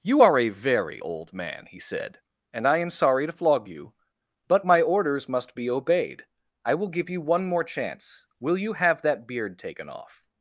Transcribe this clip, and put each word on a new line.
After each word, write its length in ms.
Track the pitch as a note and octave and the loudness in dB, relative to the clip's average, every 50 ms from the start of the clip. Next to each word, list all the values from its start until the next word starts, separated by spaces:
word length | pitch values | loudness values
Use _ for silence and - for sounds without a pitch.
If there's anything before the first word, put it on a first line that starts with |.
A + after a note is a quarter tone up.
| _ | _
"You 200 | F#3+ C4+ D4+ | 2 6 8
are 180 | B3 G3 D3+ B2+ | 8 8 8 4
a 100 | A#2+ A2+ | 2 2
very 520 | G2 G2 A2 C#3 B2 A2 F#2 D2+ - - | -2 -2 0 2 2 2 2 -2 -8 -10
old 340 | - D#2+ E2+ D#2+ E2 - F#2+ | -8 -8 -8 -8 -10 -12 -8
man," 320 | F#2 F2 D#2+ - - - | -8 -8 -8 -8 -12 -16
he 140 | - - - | -18 -14 -14
said, 400 | - - G2 - - - - _ _ _ _ _ _ _ - | -10 -6 -6 -6 -6 -8 -14 _ _ _ _ _ _ _ -10
"and 140 | A#2+ A2+ C3+ | -2 0 0
I 100 | D3+ E3+ | 0 0
am 120 | E3+ F3 | -2 -4
sorry 360 | - - E3 C#3 C3 C3 D3 | -2 2 2 4 4 2 0
to 60 | D#3 | -4
flog 360 | E3 - F3 D#3+ D3 B2+ G#2 F#2+ | -6 0 2 2 2 2 0 -8
you; 280 | E2+ D2 D2 G#2+ _ _ _ _ _ _ _ _ _ _ _ | -16 -16 -16 -18 _ _ _ _ _ _ _ _ _ _ _
but 180 | _ F3 G3 | _ 0 2
my 200 | G3 F3+ F3 E3+ | 6 6 6 6
orders 440 | E3 - F3+ G#3 F#3+ D3+ C#3+ C#3 - | 6 2 2 2 2 0 -2 -2 -4
must 280 | - B2+ B2+ - - _ | -4 -4 -4 -4 -6 _
be 160 | B2+ A#2+ A#2+ | -6 -4 -2
obeyed. 560 | B2 C3+ B2+ - F3 F3+ B2+ C#2+ C2 - - _ _ _ _ _ _ _ _ | -2 -2 0 2 0 2 0 -4 -8 -16 -20 _ _ _ _ _ _ _ _
I 80 | A#2 C3+ | -2 0
will 140 | E3+ G#3 G3 | 0 -2 -4
give 200 | D#3+ F3 F3 F3 | -4 -6 -6 -6
you 140 | F3+ F3+ | -8 -6
one 240 | D3+ D3+ E3+ F3+ F#3+ | -2 0 0 0 0
more 180 | F#3 F3 E3+ E3 | -2 -2 -2 -4
chance; 600 | - - D3 A#2+ F2+ C2+ - - - - - _ _ _ _ | -4 -6 -6 -6 -6 -8 -10 -14 -16 -16 -18 _ _ _ _
will 200 | A#2+ D3 F3 F#3+ | -2 -2 -2 -2
you 160 | G3+ A3 G3+ | -2 -6 -4
have 260 | - F3+ F3 D#3+ - | 0 2 2 2 2
that 260 | - D3+ C#3 G#2 A#2 | 0 -2 -2 -2 -6
beard 320 | A2+ B2+ A#2+ A2 G2 F2+ - | -8 -6 -6 -6 -6 -8 -10
taken 300 | - F2 - - D#2 C#2+ | -14 -12 -12 -12 -14 -14
off?" 340 | B1+ - - - - _ _ _ _ _ | -14 -16 -16 -18 -20 _ _ _ _ _